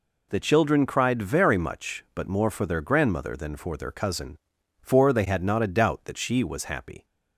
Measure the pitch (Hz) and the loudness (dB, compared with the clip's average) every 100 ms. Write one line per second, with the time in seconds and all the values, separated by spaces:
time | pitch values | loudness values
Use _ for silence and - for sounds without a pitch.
0 | _ _ _ 98 - 147 151 147 135 139 | _ _ _ -4 2 4 4 2 2 2
1 | 127 123 95 156 185 98 80 - - - | 0 0 0 2 4 2 0 -6 -12 -14
2 | _ - - 98 110 - 95 82 76 143 | _ -10 -4 0 0 -2 -4 -4 0 2
3 | 139 80 - 62 76 73 90 73 65 - | 2 0 -4 -8 -8 -8 -8 -8 -10 -4
4 | 101 82 65 76 _ _ _ _ - 131 | -4 -4 -10 -16 _ _ _ _ 4 6
5 | 143 117 95 95 92 110 107 90 107 71 | 6 4 0 0 0 0 0 2 2 0
6 | - - - 127 90 73 - 67 - - | -10 -10 -4 -2 -2 -6 -8 -10 -10 -20
7 | _ _ _ | _ _ _